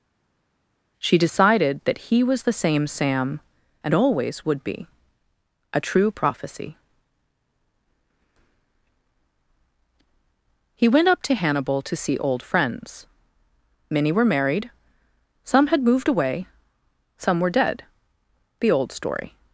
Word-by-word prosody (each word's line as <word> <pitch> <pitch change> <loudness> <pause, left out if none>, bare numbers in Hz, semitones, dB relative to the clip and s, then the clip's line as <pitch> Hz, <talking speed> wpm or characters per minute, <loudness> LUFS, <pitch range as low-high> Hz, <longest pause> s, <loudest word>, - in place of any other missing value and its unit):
She 180 - +3
decided 175 -2 +3
that - - -3
he 235 +2 +4
was 255 -1 0
the 240 - +1
same 150 -6 0
Sam, 140 0 -1 0.4
and 150 - -2
always 260 0 +1
would 150 -3 -2
be - - -8 0.9
a - - 0
true 195 +3 +2
prophecy. 215 - -5 4.0
He 235 - +3
went 295 +9 +5
up 365 -1 +4
to 270 - +1
Hannibal 145 - -1
to 155 - -6
see - - -2
old 130 -4 -2
friends. - - -3 0.8
Many 150 0 0
were 235 +6 +3
married; 190 - 0 0.7
some 270 +3 +4
had 315 -2 +1
moved 250 +3 +2
away; 175 - -1 0.7
some 180 -3 0
were 180 0 +1
dead 260 +7 0 0.8
the - - +3
old - - 0
story. - - -7
185 Hz, 115 wpm, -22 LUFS, 145-245 Hz, 4.0 s, went